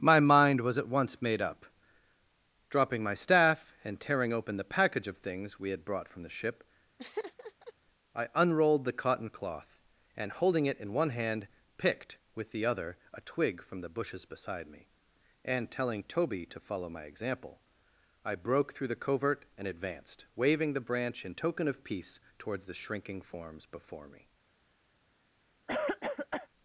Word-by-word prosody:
My 160 Hz, -1 st, +11 dB
mind 145 Hz, -2 st, +9 dB
was 125 Hz, +1 st, +1 dB
at -, -, -2 dB
once 130 Hz, +1 st, +1 dB
made 110 Hz, -3 st, +1 dB
up. -, -, -5 dB, 1.0 s
Dropping 130 Hz, -5 st, +3 dB
my 100 Hz, -1 st, 0 dB
staff, 160 Hz, -, +6 dB
and 100 Hz, -2 st, -7 dB
tearing 125 Hz, -5 st, +1 dB
open 110 Hz, -3 st, -3 dB
the 95 Hz, -, -7 dB
package 190 Hz, -, +4 dB
of 100 Hz, -, -7 dB
things 95 Hz, +1 st, -8 dB
we 95 Hz, -, -4 dB
had 95 Hz, -, -5 dB
brought -, -, -4 dB
from -, -, -15 dB
the -, -, -10 dB
ship, -, -, -4 dB, 1.5 s
I -, -, -2 dB
unrolled 155 Hz, -4 st, +6 dB
the 125 Hz, -1 st, -3 dB
cotton 125 Hz, -4 st, +1 dB
cloth, -, -, -10 dB, 0.4 s
and -, -, -5 dB
holding 170 Hz, -4 st, +3 dB
it 140 Hz, -2 st, 0 dB
in 100 Hz, -1 st, -9 dB
one 155 Hz, +3 st, +2 dB
hand 110 Hz, -3 st, -2 dB, 0.3 s
picked -, -, 0 dB, 0.2 s
with 110 Hz, -1 st, -7 dB
the 110 Hz, 0 st, -3 dB
other 120 Hz, 0 st, -1 dB, 0.2 s
a -, -, -13 dB
twig -, -, -1 dB
from 95 Hz, -, -11 dB
the 85 Hz, -, -9 dB
bushes 80 Hz, -, -7 dB
beside -, -, -9 dB
me, -, -, -21 dB, 0.6 s
and 125 Hz, -3 st, -1 dB
telling 120 Hz, -6 st, -2 dB
Toby 100 Hz, -, -2 dB
to -, -, -13 dB
follow 90 Hz, -1 st, -6 dB
my 80 Hz, -2 st, -11 dB
example, 75 Hz, 0 st, -7 dB, 0.6 s
I -, -, -2 dB
broke 130 Hz, +10 st, +1 dB
through 135 Hz, -, -4 dB
the 120 Hz, -, -2 dB
covert 140 Hz, +2 st, 0 dB
and 100 Hz, -, -7 dB
advanced, 90 Hz, -4 st, -8 dB
waving 150 Hz, +4 st, +3 dB
the 135 Hz, -, -1 dB
branch 120 Hz, 0 st, -2 dB
in 90 Hz, -2 st, -9 dB
token 165 Hz, -, -1 dB
of 135 Hz, -1 st, -2 dB
peace 90 Hz, -, -8 dB, 0.2 s
towards 100 Hz, -2 st, -6 dB
the 90 Hz, -, -9 dB
shrinking 95 Hz, +1 st, -7 dB
forms 80 Hz, -3 st, -14 dB
before 75 Hz, -, -15 dB
me. 70 Hz, 0 st, -24 dB
120 Hz, 160 wpm, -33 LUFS, 100-140 Hz, 1.5 s, My